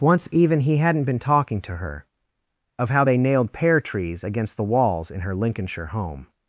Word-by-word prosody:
Once 170 Hz, +3 st, +4 dB
even 165 Hz, -2 st, +4 dB
he 150 Hz, +3 st, +2 dB
hadn't 155 Hz, -1 st, +2 dB
been 135 Hz, -3 st, -1 dB
talking 140 Hz, -6 st, +1 dB
to 90 Hz, 0 st, -10 dB
her 75 Hz, -6 st, -10 dB, 0.7 s
of 125 Hz, -1 st, -1 dB
how 140 Hz, +1 st, +4 dB
they 130 Hz, -2 st, +3 dB
nailed 130 Hz, -3 st, +2 dB
pear 165 Hz, -2 st, +3 dB
trees 85 Hz, -6 st, -6 dB
against 110 Hz, 0 st, -4 dB
the 110 Hz, -, -3 dB
walls 105 Hz, -7 st, 0 dB
in 95 Hz, -, -9 dB
her 95 Hz, +1 st, -5 dB
Lincolnshire 95 Hz, -6 st, -4 dB
home. 80 Hz, -11 st, -8 dB
115 Hz, 195 wpm, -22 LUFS, 95-140 Hz, 0.7 s, Once